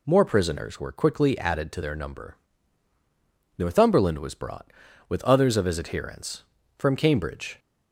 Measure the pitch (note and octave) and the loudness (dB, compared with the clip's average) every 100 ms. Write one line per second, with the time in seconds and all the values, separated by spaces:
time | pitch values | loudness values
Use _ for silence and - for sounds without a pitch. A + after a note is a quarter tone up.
0 | - G2 G2 G#2+ E2+ C#2+ G#1+ - C2+ - | 4 4 4 2 2 -4 -10 -10 -10 0
1 | D#3 - C#3+ A#2 E2+ D#2 D#2 - E2+ D2+ | -2 2 0 2 -2 -2 -6 -8 -8 -6
2 | D2 C2+ - - _ _ _ _ _ _ | -8 -10 -16 -20 _ _ _ _ _ _
3 | _ _ _ _ _ - F2 F#3+ A#3 E3+ | _ _ _ _ _ -4 0 4 4 4
4 | F2+ D2+ C#2 - B1 - - _ - - | 2 -2 -8 -8 -10 -10 -18 _ -20 -20
5 | _ F2+ - C3+ C3 G#2+ F#2 E2+ D#2+ F2 | _ -4 4 4 6 2 0 -2 -4 -6
6 | - C#2 - - _ _ _ _ C#3+ C3+ | -8 -12 -14 -14 _ _ _ _ -2 2
7 | D#3 C3 D2+ - - - _ _ _ | 2 2 -2 -8 -14 -16 _ _ _